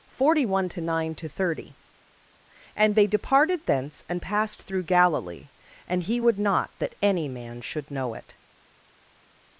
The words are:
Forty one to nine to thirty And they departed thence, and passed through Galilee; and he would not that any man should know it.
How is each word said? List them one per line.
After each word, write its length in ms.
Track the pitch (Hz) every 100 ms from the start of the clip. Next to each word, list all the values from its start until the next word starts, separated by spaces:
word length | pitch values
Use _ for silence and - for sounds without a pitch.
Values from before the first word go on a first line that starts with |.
| _
Forty 380 | - 277 311 226
one 240 | 190 185
to 120 | 175
nine 340 | 160 165 160
to 140 | 160 160
thirty 500 | - 185 151 - - _ _ _ _ _ _ _ - -
And 220 | - 214
they 120 | 208 208
departed 580 | 208 - 269 302 359
thence, 400 | - 135 143 - -
and 140 | 175
passed 420 | 175 208 214 -
through 200 | - 190
Galilee; 680 | 175 180 180 147 90 82 143 _ - -
and 180 | - 180
he 180 | 170 240
would 200 | 233 196
not 380 | 208 160 - _
that 160 | 156 -
any 280 | 202 180 147
man 340 | 127 120 120
should 260 | - 156 139
know 240 | 139 127
it. 240 | 113 - - _ _ _ _ _ _ _ _ _ _ _